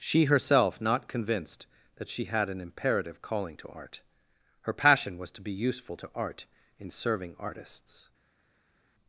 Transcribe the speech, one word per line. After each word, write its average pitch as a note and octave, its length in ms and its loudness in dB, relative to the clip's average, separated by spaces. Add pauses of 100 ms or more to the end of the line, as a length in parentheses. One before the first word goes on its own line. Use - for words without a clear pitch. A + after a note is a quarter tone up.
She D#3 220 4
herself C3+ 560 6
not A#2 260 2
convinced G#2+ 600 -4 (300)
that - 120 -8
she A#2+ 160 -4
had G2+ 240 0
an F#2+ 100 -6
imperative F2+ 640 -2
calling G2 360 -4
to - 100 -14
art. - 340 -14 (600)
Her A2 120 -2
passion A2+ 460 4
was F2+ 140 -8
to - 80 -14
be G2+ 100 -6
useful G#2 440 -2
to F2+ 200 -12
art G#2+ 300 -6 (320)
in G2 120 -10
serving F#2 480 -4
artists. - 720 -14 (1000)